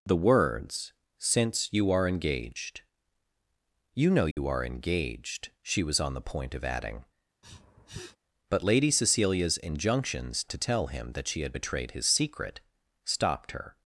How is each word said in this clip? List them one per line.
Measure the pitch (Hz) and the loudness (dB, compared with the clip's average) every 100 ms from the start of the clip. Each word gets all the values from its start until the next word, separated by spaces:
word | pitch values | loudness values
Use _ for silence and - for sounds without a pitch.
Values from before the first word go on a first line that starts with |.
The | - | 2
words, | 87 95 127 76 57 - - - _ _ _ | 4 6 6 6 0 -8 -12 -12 _ _ _
"since | - 120 113 - - | 0 2 2 0 -2
you | 104 98 | 2 4
are | 92 92 | 4 4
engaged," | 90 80 65 58 - - - _ _ _ _ _ _ _ _ _ _ _ | 2 0 -2 -4 -10 -12 -12 _ _ _ _ _ _ _ _ _ _ _
"you | - 165 | 0 4
know | 180 | 4
you | 80 76 69 | 2 0 -2
are | 64 | 0
engaged," | 62 62 85 87 67 57 - - - _ | -2 -4 0 0 0 -6 -12 -12 -14 _
she | - - | -4 -2
was | 76 73 | 2 2
on | 71 | 0
the | 65 - | -4 -6
point | 73 65 | -6 -6
of | 67 | -6
adding, | 65 62 55 55 - _ _ _ - - - - - - - _ _ _ _ | -4 -4 -6 -10 -14 _ _ _ -20 -20 -20 -20 -16 -14 -14 _ _ _ _
but | 98 | 0
Lady | 92 123 147 | 4 4 4
Cecilia's | - 113 - 98 92 87 - | 2 2 4 4 4 2 -2
injunctions | - 76 98 127 127 67 62 - - | -4 -2 0 0 -2 -6 -6 -6 -6
to | - | -6
tell | - 117 67 | -2 0 -2
him | 64 58 | -6 -8
that | 58 - | -8 -6
she | 78 | -4
had | 69 | -4
betrayed | 67 - 67 62 | -6 -4 -4 -4
his | - - | -4 0
secret | - 151 - - - _ _ _ _ | 2 0 -4 -10 -10 _ _ _ _
stopped | - - 98 69 - | -8 0 0 0 -6
her. | - - _ _ | -12 -12 _ _